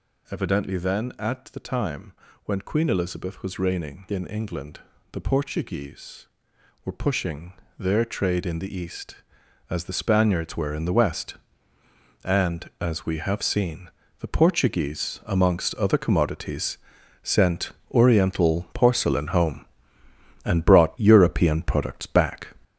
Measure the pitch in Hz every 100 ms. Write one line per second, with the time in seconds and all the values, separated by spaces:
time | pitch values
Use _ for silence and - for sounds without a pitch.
0 | _ _ _ 95 92 98 - 92 92 101
1 | 123 - 107 127 - - - 127 95 73
2 | 95 _ - _ - 98 - 147 160 95
3 | 87 - 92 - 98 - 92 92 78 76
4 | 95 98 87 107 110 82 73 76 - _
5 | _ 95 - 139 143 139 - 80 69 -
6 | - - - _ _ _ _ _ - -
7 | 147 135 90 73 87 - _ - 92 104
8 | 117 - 95 90 87 82 95 92 85 -
9 | - - _ _ _ _ _ 90 - 87
10 | - 107 110 90 80 - 73 76 82 101
11 | 101 - - - _ _ _ _ _ _
12 | _ _ - 98 90 85 - _ 85 78
13 | - 80 98 101 - 107 92 80 90 _
14 | _ _ - - 170 175 123 87 73 76
15 | - - - 95 92 87 - - 101 147
16 | - 87 76 80 - 71 - - - -
17 | _ _ - - 90 85 - - _ 123
18 | 123 110 95 - 82 82 - - 120 120
19 | - 69 80 90 82 69 - _ _ _
20 | - _ - - - 85 82 92 80 -
21 | 104 110 87 - 82 78 - 76 64 -
22 | - 90 78 - - - _